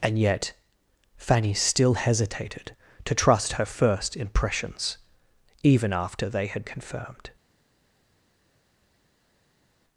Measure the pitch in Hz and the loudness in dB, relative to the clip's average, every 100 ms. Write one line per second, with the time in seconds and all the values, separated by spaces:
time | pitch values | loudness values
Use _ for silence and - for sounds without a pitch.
0 | 110 110 104 92 - - _ _ _ _ | 0 2 2 0 -4 -10 _ _ _ _
1 | _ - - 120 107 98 - - 127 117 | _ -18 2 2 2 0 0 2 4 4
2 | 123 113 107 - 104 - - - _ - | 2 2 0 -4 -10 -12 -16 -20 _ -14
3 | - - - 110 - - 107 - 120 98 | -4 2 4 4 2 -4 -4 2 2 2
4 | - 165 101 - 104 - - - - - | -4 -8 0 0 0 -4 -8 -8 -8 -8
5 | _ _ _ _ _ _ 147 127 107 90 | _ _ _ _ _ _ 4 4 2 -2
6 | 90 - 101 101 101 104 104 - - - | -4 -6 -4 -2 -4 -6 -10 -14 -10 -12
7 | - - - _ _ _ _ _ _ _ | -12 -16 -20 _ _ _ _ _ _ _
8 | _ _ _ _ _ _ _ _ _ _ | _ _ _ _ _ _ _ _ _ _
9 | _ _ _ _ _ _ _ _ _ | _ _ _ _ _ _ _ _ _